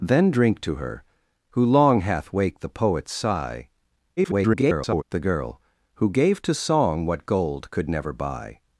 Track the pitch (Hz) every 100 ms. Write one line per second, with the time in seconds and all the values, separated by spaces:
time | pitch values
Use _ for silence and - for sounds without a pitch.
0 | 90 135 190 123 120 - - 71 64 55
1 | _ _ _ _ _ 123 120 139 147 120
2 | 92 82 - 95 95 - 73 - 110 80
3 | - - 113 90 64 60 58 _ _ _
4 | _ - 190 101 98 - - 76 67 87
5 | - 90 92 82 60 - _ _ _ _
6 | 107 92 170 202 - 156 - 156 110 78
7 | 82 82 - 98 82 69 - - 76 80
8 | 76 67 69 62 55 55 _